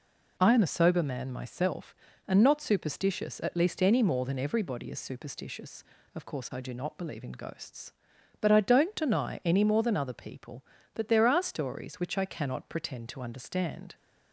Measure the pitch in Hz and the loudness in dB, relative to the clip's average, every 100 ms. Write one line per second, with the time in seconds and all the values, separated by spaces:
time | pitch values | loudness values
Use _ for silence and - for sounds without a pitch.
0 | _ _ _ _ 190 247 175 - 170 175 | _ _ _ _ 4 6 4 4 4 4
1 | 147 123 131 123 117 - 180 - - _ | 0 -4 -4 -6 -8 -2 -2 -2 -10 _
2 | - _ - 190 247 294 - 202 151 - | -20 _ 2 6 6 4 2 0 0 -2
3 | 190 - - - 160 170 175 - 185 247 | -2 -2 -8 -4 -4 2 0 4 2 4
4 | 208 127 127 135 143 233 165 123 127 127 | 2 2 -2 -2 0 -2 -2 -6 -6 -10
5 | - 127 139 - 135 - - - _ _ | -8 -8 -8 -10 -10 -10 -12 -16 _ _
6 | _ - - 139 - 131 127 123 139 - | _ -14 -8 -8 -6 -8 -8 -6 -8 -6
7 | 170 113 123 123 - - - - - _ | -8 -8 -10 -10 -12 -12 -18 -16 -18 _
8 | _ _ _ _ 208 214 208 247 339 - | _ _ _ _ 4 4 6 4 4 -2
9 | 302 165 123 120 170 185 214 214 226 180 | 0 0 -2 -2 2 4 4 2 2 -2
10 | 131 120 110 - - 123 _ _ _ - | -2 -8 -12 -14 -14 -16 _ _ _ -8
11 | 220 220 226 302 370 - 135 - - - | 2 4 4 2 -2 -4 -4 -4 -10 -6
12 | 180 - 190 - 139 131 - 165 - 123 | -4 -2 -4 -2 -2 -2 -4 -8 -6 -8
13 | 117 135 120 120 - 185 175 135 - - | -10 -8 -8 -10 -6 -2 -2 -6 -14 -18
14 | _ _ _ | _ _ _